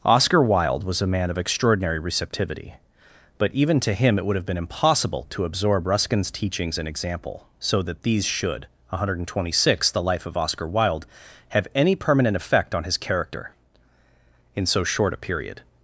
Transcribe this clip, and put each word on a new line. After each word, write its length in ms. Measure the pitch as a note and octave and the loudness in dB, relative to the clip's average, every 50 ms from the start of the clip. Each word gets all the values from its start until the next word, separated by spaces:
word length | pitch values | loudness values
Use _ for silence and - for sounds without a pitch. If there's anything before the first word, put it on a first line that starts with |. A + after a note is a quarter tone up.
| _ | _
Oscar 380 | G#2+ A2+ B2+ - - F#3 E3+ | 6 6 6 6 4 4 4
Wilde 420 | C3+ A2 G2+ F2+ E2 C#2 B1+ C#2+ - | 6 6 4 4 4 2 0 -2 -2
was 160 | F#2 F2 - | -4 -2 0
a 60 | G2+ | 0
man 220 | F#2 F#2 F#2 F2+ F2 | 0 0 0 0 0
of 80 | E2+ | -2
extraordinary 600 | F2+ F2+ - - - - A#2 A2 F#2+ F#2 E2 E2 D#2+ | -2 -2 -2 -2 2 4 2 4 2 2 -2 -2 -2
receptivity, 720 | D#2 F2 - - G2+ - - - G2 F2 D#2 - - - - - _ _ _ _ _ - - - _ _ _ | -4 -4 -4 -4 -6 -6 -4 -4 -4 -4 -4 -10 -10 -16 -18 -20 _ _ _ _ _ -20 -20 -20 _ _ _
but 160 | _ G#2+ G2 - | _ -2 0 2
even 260 | C3 D3 D3+ E3 C3+ | 2 2 4 4 2
to 120 | - A#2 G2 | 2 0 0
him 240 | G2+ B2+ B2+ G#2 | 2 4 4 4
it 80 | G2 F2+ | 4 0
would 100 | G2+ G2+ | 0 -2
have 120 | F#2+ F#2 | -2 -2
been 100 | - F#2 | -2 -4
impossible 680 | F2 E2+ - - - - D#3 D#3 - - E2+ D2+ C2+ - - | -4 -4 -6 -4 2 2 4 4 4 0 0 -4 -6 -8 -8
to 160 | - - F#2 | -4 -4 -4
absorb 420 | E2 D#2+ F2+ G2+ G#2 G2+ F#2+ E2+ | -4 -2 -2 0 2 2 2 2
Ruskin's 460 | F#2 G2 G#2 - - A#2 G#2 F#2 - | 0 0 0 2 0 0 0 0 -2
teachings 460 | - - G#2+ G2 - - F2 E2+ D#2+ | -4 -4 -4 -4 -2 -4 -4 -4 -4
and 100 | - D#2 | -4 -6
example 600 | D#2 D#2 - - F2 F2 E2+ - - - - - _ _ _ | -6 -6 -6 -6 -6 -6 -6 -8 -10 -12 -12 -18 _ _ _
so 220 | - - - G2 | -4 0 0 0
that 220 | F#2 F2 D#2+ - - | 0 -2 -6 -4 0
these 200 | A#2 A2+ G#2 F#2+ | 0 2 2 0
should 440 | - - - - F2+ C#2+ - - - _ _ _ _ | -2 -4 -2 -2 -4 -4 -6 -10 -16 _ _ _ _
one 100 | - F#2 | -4 -4
hundred 260 | G#2 G2 F#2 F2 F2 | -2 -2 -2 -4 -6
twenty 420 | - - G#2 F2 E2+ E2+ - - D#3 | -4 -4 -4 -2 0 0 2 2 2
six 220 | A2 E2+ - - | 2 2 0 -2
The 100 | - G2 | -2 0
Life 240 | F2 F2+ F2+ E2 - | 0 0 -2 -2 -4
of 120 | F2 E2 | -6 -4
Oscar 280 | F2 D#2+ D#2 - - E2+ | -2 -2 -2 -4 -6 -6
Wilde 400 | D#2+ F2+ A2 A2+ G2 D#2+ D#2 - _ - - - - - - _ _ | -2 0 2 2 2 0 -2 -6 _ -20 -20 -20 -20 -20 -20 _ _
have 180 | - - F#2+ - _ | -2 -2 -2 0 _
any 220 | C#3 D3 F3+ F#3+ | 2 2 2 2
permanent 400 | F#3 - - C#3+ C3+ B2+ A2+ G2+ | 0 2 2 4 4 4 4 2
effect 360 | F2+ - - - A2 F2+ - - | 0 0 2 2 2 2 0 -4
on 120 | E2+ D#2+ | -4 -2
his 100 | F#2+ F2 | -2 -4
character, 560 | - - - G2 F2+ D#2+ - - - - - _ _ _ _ _ _ _ _ _ _ _ _ _ _ _ _ _ _ _ _ _ | -4 -2 -2 -2 -2 -2 -4 -8 -10 -10 -12 _ _ _ _ _ _ _ _ _ _ _ _ _ _ _ _ _ _ _ _ _
in 100 | G#2 F#2+ | -2 -2
so 200 | - - G2+ F2 | 0 0 0 0
short 280 | - - - G#2+ F#2 - | -2 0 0 0 0 0
a 40 | |
period. 460 | - - - F2 D#2 A#1+ G1+ - - - _ _ _ | -4 -6 -6 -6 -4 -6 -8 -12 -16 -20 _ _ _